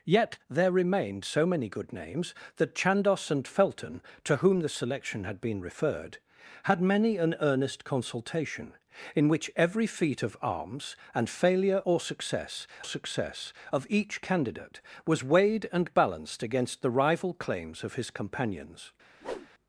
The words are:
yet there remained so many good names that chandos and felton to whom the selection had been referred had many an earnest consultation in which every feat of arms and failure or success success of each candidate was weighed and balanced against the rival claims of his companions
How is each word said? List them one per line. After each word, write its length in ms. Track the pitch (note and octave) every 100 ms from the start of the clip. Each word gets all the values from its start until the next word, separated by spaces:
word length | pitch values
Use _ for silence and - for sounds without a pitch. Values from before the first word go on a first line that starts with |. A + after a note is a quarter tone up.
yet 320 | - G3+ A3 - _
there 220 | B2+ F#3
remained 540 | F3+ F3+ G3 G#2+ G2
so 200 | - D3
many 240 | F3 F3 A2
good 240 | A2+ -
names 400 | G2 D#2+ B2 F3+ - -
that 200 | - D#3+
chandos 540 | - F#3 G3 G3 F#3 -
and 180 | D3 B2+
felton 540 | - F#3+ - - - - -
to 140 | - C#3
whom 240 | F3+ F#3
the 80 | D3+
selection 560 | - B2 C3+ - A2
had 140 | F#2+ G2
been 220 | A#2 G2+
referred 560 | F2 - D#3 E2 D#2+ - _ _ - -
had 180 | - F#3
many 360 | F#3 G3+ A3+ G3+
an 180 | E3 E3
earnest 440 | D3 C3 C3+ -
consultation 920 | - C3+ - A#2+ - E3 C#3 - - - _ - -
in 120 | - D3
which 240 | D#3 -
every 320 | - E3+ G#3+ A3+
feat 360 | - E3 B2
of 120 | A#2 -
arms 540 | B2 E2+ E2 C#3 - - -
and 160 | - A#2
failure 540 | - F3+ F#3 F#3+ F#3+
or 160 | F3+ E3+
success 680 | - - - G#2+ D2 - - -
success 680 | - D3 - - D#2+ - - - -
of 140 | C#3+ C3+
each 320 | G#3 G#3 -
candidate 600 | - F#3 A#2+ - - - - - -
was 180 | D#3+
weighed 440 | C3 F3 G3+ A3 -
and 200 | F3 E3+
balanced 480 | - C3+ E2 D#2 -
against 400 | A#2 B2+ B2 -
the 80 | C3+
rival 420 | B2 C#3+ E3+ F#3
claims 500 | - - F#2+ D#2+ D#2
of 120 | A2
his 160 | - A#2
companions 840 | - G2+ - A#2 F2 C#2 - - _ - _ - - - _